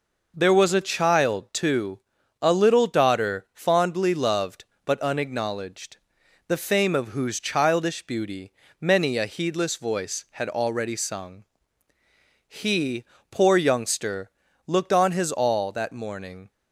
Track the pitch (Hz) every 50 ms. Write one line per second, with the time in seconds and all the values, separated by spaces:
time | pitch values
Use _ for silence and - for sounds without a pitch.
0 | _ _ _ _ _ _ _ 165 170 185 185 190 196 175 185 190 185 - - -
1 | 170 165 170 165 143 123 107 98 - _ - - - 156 139 120 104 98 95 -
2 | _ _ _ _ _ _ _ _ - 160 175 185 202 220 226 240 240 190 - 160
3 | 135 131 123 113 110 104 98 95 _ _ _ - - 180 165 175 175 180 160 180
4 | 190 180 180 156 131 113 107 101 98 92 - - - _ _ _ _ - 139 -
5 | 143 139 139 147 143 135 127 120 110 107 104 101 98 92 92 - - - - _
6 | _ _ _ _ _ _ _ _ _ - 175 165 - - 202 196 196 190 170 139
7 | 123 110 104 139 131 123 113 - - - - 147 143 160 165 170 165 170 - -
8 | - - 123 113 110 101 98 95 92 - _ _ _ _ _ _ 156 175 190 190
9 | 170 139 123 113 107 104 - - 170 170 156 165 170 160 - - 120 117 110 101
10 | 95 - - - - _ _ - 123 107 - - 120 117 117 117 113 113 117 110
11 | - - 107 98 92 90 92 101 107 _ _ _ _ _ _ _ _ _ _ _
12 | _ _ _ _ _ _ _ _ _ _ - - - 214 208 180 147 131 123 117
13 | - _ _ _ _ _ - - 190 190 190 180 160 139 127 120 113 - - -
14 | - 107 101 95 95 _ _ _ _ _ _ _ _ - 165 185 185 _ 196 180
15 | 185 190 170 185 180 156 151 - 123 120 113 104 98 98 98 113 110 - - 120
16 | 113 107 101 98 95 92 92 92 95 98 _ _ _ _